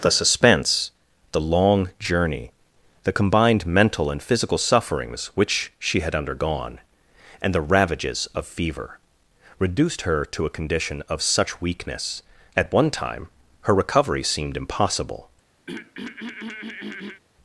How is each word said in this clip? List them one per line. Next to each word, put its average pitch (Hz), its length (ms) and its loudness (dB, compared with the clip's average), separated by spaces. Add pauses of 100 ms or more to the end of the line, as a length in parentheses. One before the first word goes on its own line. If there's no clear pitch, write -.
The - 80 4
suspense, - 800 4 (420)
the 82 100 0
long 90 480 4 (100)
journey, 82 540 -2 (500)
the - 80 0
combined 107 560 4
mental 87 420 4
and 71 100 -4
physical 113 380 0
sufferings 65 760 0
which - 420 0
she - 220 -2
had 80 160 -2
undergone, 69 640 -4 (600)
and 95 140 -2
the 85 80 2
ravages 82 720 2
of 82 140 -6
fever, 76 520 -6 (600)
reduced 101 420 0
her 76 300 0
to 80 160 -2
a - 80 -6
condition 76 520 -4
of 80 140 -4
such - 400 0
weakness - 640 -6 (320)
at 87 160 2
one 139 200 4
time, 58 380 -8 (320)
her 110 120 2
recovery 95 480 2
seemed 71 340 -4
impossible. - 760 -2 (2250)